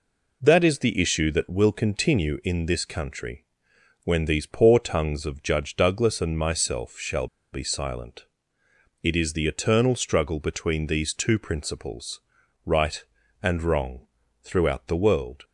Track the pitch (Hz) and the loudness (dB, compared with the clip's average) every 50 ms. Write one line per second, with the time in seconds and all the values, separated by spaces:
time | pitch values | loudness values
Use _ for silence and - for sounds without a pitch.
0 | _ _ _ _ _ _ _ _ 127 135 160 180 170 165 143 - - 117 - 85 | _ _ _ _ _ _ _ _ 4 6 6 8 6 4 2 2 0 0 2 2
1 | 87 - - - 78 78 73 82 - - 87 95 104 107 104 - 117 107 98 - | 0 0 2 0 0 2 2 0 -2 -2 2 4 4 4 4 2 -2 -2 0 0
2 | - 170 151 104 78 76 73 69 _ 95 90 85 82 80 87 - - - - 87 | 0 2 2 2 2 0 -2 -4 _ -2 -2 -2 0 0 -2 -2 -2 -8 -8 -8
3 | 76 67 - - - 58 62 - _ _ _ _ _ _ _ _ _ _ _ _ | -8 -8 -10 -10 -10 -10 -12 -12 _ _ _ _ _ _ _ _ _ _ _ _
4 | _ 87 85 82 80 78 78 76 - _ - - 113 113 120 117 - - - 82 | _ 0 0 0 2 0 0 -2 -2 _ 0 6 6 8 8 6 2 0 -2 -2
5 | 78 78 73 73 76 78 71 71 - - 78 76 73 - - - 90 92 95 107 | 0 -2 -4 -4 -6 -8 -10 -8 -4 -2 -2 -2 -2 -4 0 2 2 2 2 2
6 | 120 110 - - 90 82 80 80 78 80 82 - - - 71 60 58 - - - | 0 0 0 0 -2 -2 -2 0 0 -2 0 -2 -2 -2 -4 -6 -6 -10 -12 -12
7 | - - - 71 65 62 _ _ _ _ - 69 67 - - - 71 67 62 62 | -10 -6 -4 -4 -4 -6 _ _ _ _ -10 -8 -6 -6 -6 -4 -4 -6 -6 -8
8 | 58 58 _ - - _ _ _ _ _ _ _ _ _ _ _ _ _ _ _ | -10 -14 _ -20 -20 _ _ _ _ _ _ _ _ _ _ _ _ _ _ _
9 | - 82 80 87 80 78 78 82 78 78 - - - - 110 113 120 127 123 - | -2 0 0 0 -2 -2 -2 -2 -2 -2 -2 -2 0 2 2 4 4 2 0 -2
10 | - - - 85 78 73 80 76 - - - - - 82 80 78 78 73 80 78 | -2 0 0 0 0 0 -4 -4 -4 -6 -6 -4 -4 -2 -2 -2 -2 0 0 -2
11 | 78 - - - - - 113 104 - - 85 76 - - - - - 65 55 58 | -2 -2 -6 -4 0 0 0 0 0 -4 -6 -6 -4 -8 -10 -10 -10 -12 -12 -10
12 | - - - - _ _ _ _ _ _ _ _ _ 80 80 78 76 73 - - | -12 -14 -16 -16 _ _ _ _ _ _ _ _ _ 0 2 2 2 0 -2 -10
13 | - _ _ _ _ _ _ _ - 90 87 82 82 82 80 73 65 64 64 62 | -16 _ _ _ _ _ _ _ -2 -2 -2 0 0 0 0 0 -2 -4 -10 -16
14 | _ _ _ _ _ _ _ _ _ - - 95 82 73 67 - _ - 82 87 | _ _ _ _ _ _ _ _ _ -2 0 2 2 2 0 -2 _ -4 -2 2
15 | 98 107 95 73 65 62 64 _ - _ | 2 2 2 2 -2 -8 -12 _ -20 _